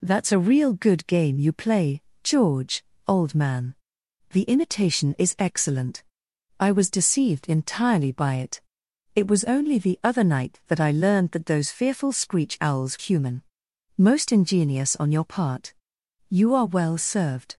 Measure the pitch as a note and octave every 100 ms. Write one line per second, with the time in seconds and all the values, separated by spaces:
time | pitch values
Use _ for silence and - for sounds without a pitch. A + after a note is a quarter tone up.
0 | F3+ G3+ - G3 F3+ C#4 C#4+ F#3 A3 F3
1 | - F3 D3+ C3+ D3 - A3 G#3+ D3+ C#3+
2 | _ _ - D4 G3 C3+ C3 - _ _
3 | - F#3+ D#3 D3+ C#3+ B2+ B2 - _ _
4 | _ _ _ F#3 G#3+ C4 E4 - F#3+ -
5 | C#3+ - F3+ - F#3 - - C3+ B2+ -
6 | _ _ _ _ _ _ G3 G3+ F#3+ F#3+
7 | E3 - C4 D3 - D#3+ - - B3 G3+
8 | C#3 C3 C#3+ C3 C3 - _ _ _ _
9 | _ - G3 G3+ - C4 D4+ B3+ F#3 F#3
10 | A#3 B3 F#3+ C#3 B2+ _ _ D#3+ D3+ D3+
11 | F#3+ G3+ F3 E3+ D#3+ D3+ D3 - B3+ C4
12 | C#4 B3 - F#3 D3 - D3+ C3+ C3 -
13 | - F3 C3 B2 _ _ _ _ _ -
14 | F#3+ D4 - A3 F3 F#3 D3+ C3+ C#3 -
15 | D3 D#3 D#3 - D3 B2+ - _ _ _
16 | _ _ _ F#3 A3 C4 G#3+ F3+ E3 E3
17 | - G#3 D#3+ B2+ -